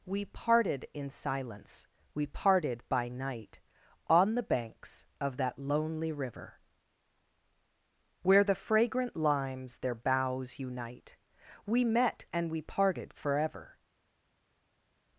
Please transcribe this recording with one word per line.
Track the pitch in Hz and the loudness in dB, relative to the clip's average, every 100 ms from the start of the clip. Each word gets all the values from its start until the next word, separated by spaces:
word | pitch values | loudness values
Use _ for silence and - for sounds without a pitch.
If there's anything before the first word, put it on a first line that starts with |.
We | - 202 | -4 -6
parted | 202 - - 233 196 135 - | -6 -8 4 4 4 -2 -4
in | 143 139 | -8 -6
silence, | - 143 135 123 104 - - - _ _ | -4 -2 -2 -4 -10 -12 -14 -14 _ _
we | 151 | -4
parted | 147 - 202 190 151 120 - | -4 0 4 4 2 -4 -2
by | 131 120 | -2 -2
night, | 123 135 120 110 - _ _ _ _ - | -4 -6 -6 -10 -20 _ _ _ _ 4
On | 165 202 | 4 6
the | 226 | 0
banks | - 127 113 - - - - _ | 0 -2 -2 -10 -8 -8 -10 _
of | 139 127 | -4 0
that | 127 - | -2 -2
lonely | 139 151 156 160 160 | -2 0 0 -2 -4
river; | 147 131 - - - _ _ _ _ _ _ _ _ _ _ _ _ _ _ _ _ | -4 -6 -6 -16 -18 _ _ _ _ _ _ _ _ _ _ _ _ _ _ _ _
Where | 180 196 | 6 6
the | 202 | 6
fragrant | 190 - 220 226 247 254 | 0 2 2 2 0 -2
limes | 165 156 143 135 131 131 - | 0 2 2 -2 -6 -6 -4
their | 127 | -2
boughs | 117 131 131 131 131 127 - | -2 0 2 0 -2 -4 -6
unite, | 131 123 120 123 - - _ _ - - - | -6 -6 -8 -12 -18 -20 _ _ -20 -14 -2
We | 240 | 0
met | 240 226 247 - - | 2 2 2 -2 -6
and | 170 170 | -4 -2
we | 160 | -4
parted | - - 196 151 - | -4 0 2 0 -8
forever! | - 147 147 156 90 - _ _ _ _ _ _ _ _ _ _ _ _ _ _ | -6 0 0 0 -4 -18 _ _ _ _ _ _ _ _ _ _ _ _ _ _